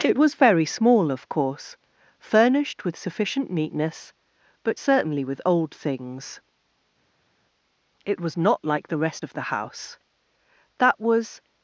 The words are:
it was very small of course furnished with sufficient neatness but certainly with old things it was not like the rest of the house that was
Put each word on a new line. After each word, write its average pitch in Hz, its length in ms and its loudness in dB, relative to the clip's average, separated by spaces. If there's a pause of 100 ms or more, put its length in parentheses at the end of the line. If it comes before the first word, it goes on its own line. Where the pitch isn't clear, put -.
it 285 140 2
was 294 160 4
very 190 320 4
small 220 460 2
of - 180 -6
course 135 480 -4 (420)
furnished 254 640 2
with 170 140 -4
sufficient - 540 -4
neatness 156 640 -4 (500)
but - 160 -2
certainly 156 480 0
with 135 200 -6
old 170 300 2
things 131 640 -8 (1700)
it - 120 -2
was 170 200 -4
not 180 260 2
like 151 240 -2
the 151 160 -2
rest - 220 -6
of - 100 -14
the - 160 -10
house - 480 -8 (800)
that 254 240 2
was 226 400 0 (220)